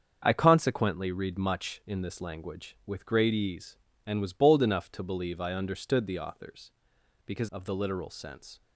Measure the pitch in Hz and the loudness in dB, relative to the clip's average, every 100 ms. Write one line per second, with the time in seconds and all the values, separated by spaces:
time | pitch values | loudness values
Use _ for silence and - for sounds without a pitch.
0 | _ _ - - 165 165 - - 107 85 | _ _ 2 6 8 8 4 2 0 0
1 | 92 92 95 90 95 90 - - - 98 | -4 -2 -4 0 -2 -2 -6 -12 -8 -6
2 | 90 - 90 80 82 82 - - - 98 | -6 -6 -10 -8 -10 -12 -16 -18 -10 -10
3 | - 113 113 110 101 87 - - _ _ | 0 4 4 2 -2 -4 -14 -20 _ _
4 | 107 104 98 - 143 156 117 95 - - | -4 -2 -2 6 6 8 4 2 -2 -10
5 | 92 92 90 85 87 92 95 95 - 131 | -6 -4 -4 -4 -4 -4 -4 -6 0 0
6 | 101 90 78 - - - - _ _ _ | 0 -6 -6 -10 -18 -18 -20 _ _ _
7 | _ _ - 101 110 95 92 95 101 95 | _ _ -10 -6 -6 -6 -6 -4 -2 -4
8 | 80 - 76 67 - - _ | -6 -12 -14 -14 -18 -20 _